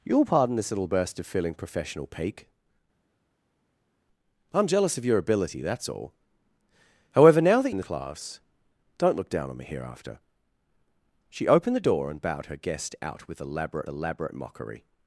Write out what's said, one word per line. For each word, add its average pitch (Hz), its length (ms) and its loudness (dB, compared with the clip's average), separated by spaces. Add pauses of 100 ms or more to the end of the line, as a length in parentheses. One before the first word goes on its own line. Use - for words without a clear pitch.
You'll 269 220 2
pardon 127 300 2
this 107 160 -2
little 98 160 -2
burst 90 320 -2
of 87 80 -10
feeling 85 280 -4
professional 78 520 -8
pique. - 420 -8 (2000)
I'm 196 140 2
jealous 190 300 2
of 120 80 -8
your 120 120 4
ability, 92 440 0
that's 87 280 -6
all. 52 240 -10 (1000)
However, 156 280 10
now 202 200 6
that 262 120 -2
in 196 80 -4
the 185 60 -4
class, 69 580 -10 (580)
don't 175 200 2
look 92 120 -8
down 71 200 -4
on 64 80 -12
me 64 80 -14
hereafter." 62 540 -12 (1080)
She - 180 -4
opened 170 280 4
the 180 140 0
door 71 200 0
and 76 120 -10
bowed 76 240 -6
her 78 100 -10
guest 76 460 -8
out 71 260 -10
with - 140 -14
elaborate 76 480 -6
elaborate 76 460 -6
mockery. 57 500 -12 (220)